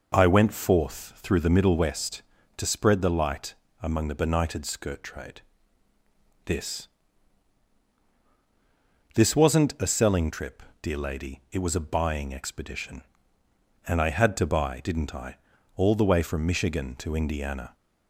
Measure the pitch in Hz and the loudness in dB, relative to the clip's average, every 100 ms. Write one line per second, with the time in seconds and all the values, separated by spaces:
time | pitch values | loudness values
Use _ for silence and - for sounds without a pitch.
0 | _ 95 90 101 107 - - 90 73 - | _ 4 6 6 4 0 2 2 2 -8
1 | - - - 92 85 90 95 82 80 - | -18 -18 0 2 4 4 4 2 0 -2
2 | - - _ _ _ - 101 - 110 101 | -10 -12 _ _ _ -8 -6 2 2 4
3 | 90 85 73 69 - - _ _ 80 80 | 2 0 -2 -4 -12 -18 _ _ -4 -2
4 | 78 73 80 82 82 80 71 - 73 69 | -4 -2 0 0 0 -4 -10 -10 -10 -10
5 | - - - - _ _ _ _ _ _ | -14 -14 -16 -18 _ _ _ _ _ _
6 | _ _ _ _ - 85 - - - _ | _ _ _ _ -6 -6 -6 -12 -16 _
7 | _ _ _ _ _ _ _ _ _ _ | _ _ _ _ _ _ _ _ _ _
8 | _ _ _ _ _ _ _ _ _ _ | _ _ _ _ _ _ _ _ _ _
9 | _ - 110 147 156 156 147 - 95 - | _ 2 4 6 4 6 2 0 -4 2
10 | 110 95 80 - 69 - - _ - 73 | 2 4 0 -4 -12 -12 -20 _ -8 -6
11 | 71 67 69 69 _ 95 90 82 73 80 | -6 -8 -10 -14 _ -4 -2 -2 -2 -2
12 | 82 76 69 67 - - 71 - - - | -2 -2 -6 -10 -12 -12 -12 -12 -12 -16
13 | _ _ _ _ _ _ _ _ - 85 | _ _ _ _ _ _ _ _ -2 0
14 | 78 78 113 - 82 82 71 64 - 82 | 0 2 0 2 0 0 -2 -6 -6 -4
15 | 73 67 64 - _ _ _ - 95 107 | -4 -8 -14 -16 _ _ _ 0 2 4
16 | 101 87 82 82 80 87 92 80 67 62 | 4 4 2 -2 -2 0 -2 -4 -8 -10
17 | 80 78 76 73 69 69 62 _ _ _ | -6 -2 -2 -4 -6 -8 -12 _ _ _